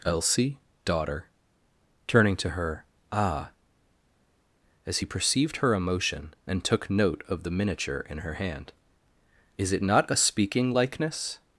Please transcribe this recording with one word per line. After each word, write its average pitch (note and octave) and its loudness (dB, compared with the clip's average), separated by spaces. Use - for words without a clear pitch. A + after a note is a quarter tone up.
"Elsie A#2+ 0
daughter," D#2 -2
turning G#2+ 6
to - -4
her D#2+ -6
"Ah!" F2+ 0
as F#2 -4
he G2 -2
perceived - 0
her B2 2
emotion F2+ -2
and F#2 -4
took - 0
note G2 2
of E2 -4
the E2+ -4
miniature F2 -2
in D2+ -8
her D#2 -8
hand, D2+ -8
"is F#2 0
it F#2 2
not G#2 4
a C#3 0
speaking B2 2
likeness?" C3+ -2